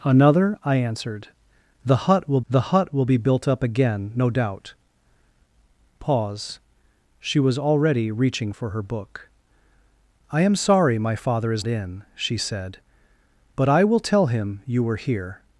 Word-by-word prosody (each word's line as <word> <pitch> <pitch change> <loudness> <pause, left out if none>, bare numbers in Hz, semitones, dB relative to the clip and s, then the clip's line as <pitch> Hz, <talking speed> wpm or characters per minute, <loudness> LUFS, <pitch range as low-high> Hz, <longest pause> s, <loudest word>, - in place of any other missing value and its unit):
"Another," 150 +10 +5
I 140 -2 +1
answered. 115 -3 -5 0.6
"The 135 +6 +2
hut 190 -3 +4
will 135 -2 +1
the 135 +7 +1
hut 190 -3 +3
will 135 -2 0
be 130 +1 +3
built 130 +3 0
up 135 -2 +1
again, 115 -5 -1
no 125 -1 +1
doubt." 115 -6 -4 1.3
Pause. 110 -7 -3 0.6
She 150 - -1
was 135 -1 +2
already 145 -6 +1
reaching 115 -2 -1
for 115 +2 -8
her 110 +2 -5
book. 105 0 -11 1.0
"I 150 - +1
am 200 +2 +4
sorry 180 - +4
my 110 +1 -2
father 115 0 -2
is 110 0 -4
in," 100 -4 -6
she 115 - -3
said. 95 -3 -6 0.8
"But 135 0 +1
I 155 +7 +6
will 225 +2 +4
tell 205 -6 +2
him 100 -4 -4
you 120 0 0
were 115 -2 -2
here." 100 -8 -6
125 Hz, 155 wpm, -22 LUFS, 110-145 Hz, 1.3 s, I